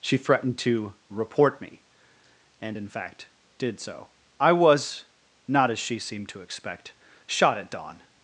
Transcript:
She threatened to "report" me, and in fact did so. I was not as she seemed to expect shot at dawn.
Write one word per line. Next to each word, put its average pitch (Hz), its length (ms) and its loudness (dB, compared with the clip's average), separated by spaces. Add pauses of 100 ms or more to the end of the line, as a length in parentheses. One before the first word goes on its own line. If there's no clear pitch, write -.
She - 160 0
threatened 127 420 0
to 110 340 -2 (160)
"report" 113 520 2
me, - 200 -18 (760)
and 110 180 -8
in 101 140 -10
fact 92 420 -12 (280)
did 117 220 -6
so. 82 300 -14 (300)
I 156 140 6
was 156 520 4 (420)
not 131 240 2
as 110 80 -4
she 113 200 -6
seemed 101 300 -10
to 101 120 -16
expect - 520 -14 (320)
shot 139 320 2
at 95 140 -12
dawn. 80 320 -14 (200)